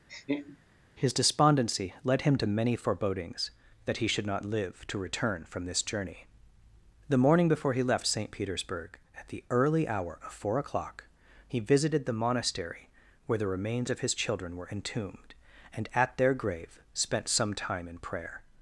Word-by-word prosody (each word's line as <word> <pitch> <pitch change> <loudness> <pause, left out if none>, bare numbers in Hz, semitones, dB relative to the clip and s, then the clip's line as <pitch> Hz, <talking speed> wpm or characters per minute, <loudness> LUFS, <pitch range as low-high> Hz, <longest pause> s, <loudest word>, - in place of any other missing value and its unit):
His 135 -5 +1
despondency 130 - +5
led 130 +1 +3
him 145 -4 +5
to 110 - 0
many 115 +3 +2
forebodings 95 -5 -2 0.3
that - - -1
he - - 0
should 110 - +1
not 100 -1 -3
live 105 0 -4
to - - -4
return 95 -1 -2
from 90 - -8
this 90 0 +1
journey. 100 -7 -6 0.8
The 135 -3 +4
morning 165 +7 +7
before 150 -3 +2
he 130 +1 +1
left 125 - +2
Saint 105 -2 +1
Petersburg, 95 -5 -5 0.2
at - - -15
the - - -11
early 150 +6 +4
hour 95 -6 -4
of - - -11
four - - -2
o'clock, - - -5 0.4
he 125 - -2
visited 140 +5 +3
the 125 -3 -1
monastery 120 +1 -1 0.4
where 115 - +2
the 110 - -2
remains 110 +7 -2
of - - -3
his 125 -4 +1
children 90 -2 -3
were 90 -1 -11
entombed, 100 -3 -7 0.4
and 110 - -6
at 125 +1 +3
their 130 +1 +5
grave 105 -10 -6 0.2
spent - - 0
some 105 - +3
time 90 -2 -4
in 85 0 -14
prayer. - - -8
110 Hz, 170 wpm, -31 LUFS, 95-130 Hz, 0.8 s, morning